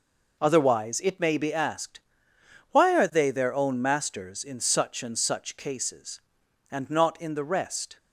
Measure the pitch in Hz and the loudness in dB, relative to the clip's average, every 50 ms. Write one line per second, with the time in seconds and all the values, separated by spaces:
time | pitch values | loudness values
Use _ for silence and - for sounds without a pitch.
0 | _ _ _ _ _ _ _ _ 151 151 156 165 139 131 120 110 107 113 120 - | _ _ _ _ _ _ _ _ 2 4 4 6 6 6 4 2 0 -6 -8 -2
1 | - 190 180 - 175 160 156 143 147 151 151 160 156 127 98 - - - - - | -2 -4 -2 0 0 0 0 0 -2 -2 -2 -2 -2 -2 -4 -8 -14 -16 -16 -20
2 | _ _ _ _ _ _ _ _ _ _ - - _ _ - 269 339 370 359 330 | _ _ _ _ _ _ _ _ _ _ -20 -20 _ _ 4 6 6 6 6 4
3 | 220 175 - 160 143 139 117 135 131 127 120 139 139 139 131 123 123 135 143 147 | 2 4 4 2 2 2 2 0 0 0 0 0 -2 0 0 -2 0 0 0 0
4 | 143 - - 110 92 90 98 - - 139 135 120 - - - 160 131 - - - | -2 -6 -10 -10 -12 -12 -12 -14 -12 -12 -10 -6 -2 0 0 0 0 -2 -6 -12
5 | 135 117 113 - - - 131 107 _ - - - - 151 135 117 - - 92 71 | -10 -8 -6 -4 -2 -2 -4 -4 _ -14 -16 -10 -10 -8 -8 -6 -8 -8 -8 -12
6 | _ - - - _ _ _ _ _ _ _ _ _ _ 135 139 131 117 151 160 | _ -18 -18 -18 _ _ _ _ _ _ _ _ _ _ -8 -8 -6 -2 2 2
7 | 165 160 156 - 170 160 151 147 143 147 190 175 127 - - - - _ - _ | 2 2 0 -6 -10 -8 -6 -6 -4 -2 -2 -2 -2 -4 -8 -10 -10 _ -16 _
8 | _ _ | _ _